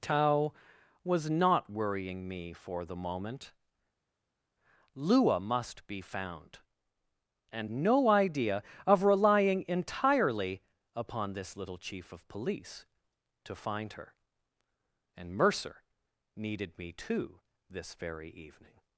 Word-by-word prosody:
Tao 150 0 +3 0.5
was 175 -4 0
not 180 - +4
worrying 95 -3 -4
me 85 -2 -9
for 90 0 -8
the 90 - -10
moment. 90 +8 -8 1.4
Lua 180 - +5
must 120 +4 -4
be 100 -2 -8
found, 90 -3 -9 0.9
and 110 -1 -7
no 220 - +4
idea 145 - +3 0.2
of 200 0 +7
relying 200 -2 +6
entirely 175 - +1 0.3
upon 105 -4 -5
this 95 -2 -9
little 95 -2 -9
chief 90 -3 -11
of - - -18
police - - -7 0.6
to - - -11
find 105 -1 -6
her. - - -16 1.0
And 90 +1 -12
Mercer - - +2 0.5
needed 105 -5 -7
me, 85 -1 -10
too, - - -5 0.3
this - - -11
very 80 -2 -9
evening. 80 -4 -21
105 Hz, 110 wpm, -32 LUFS, -, 1.4 s, of